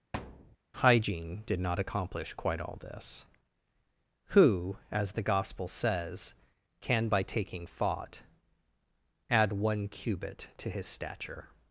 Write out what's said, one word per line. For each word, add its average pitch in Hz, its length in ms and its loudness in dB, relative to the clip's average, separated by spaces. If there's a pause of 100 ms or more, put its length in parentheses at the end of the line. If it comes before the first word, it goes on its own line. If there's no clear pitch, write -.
(800)
Hygiene 104 640 4
did 90 160 0
not 87 180 0
accomplish 92 540 -4
quite 82 260 -2
all - 220 -6
this. - 460 -10 (1040)
Who, 95 440 6 (160)
as 104 220 -2
the 113 80 -2
Gospel 98 480 0
says, 90 640 -2 (480)
can 113 280 2
by 113 120 4
taking 92 460 -4
thought - 560 -2 (1040)
add 110 240 4
one 104 360 0
cubit 92 680 -6
to - 140 -6
his 95 160 -4
stature? - 640 -8 (200)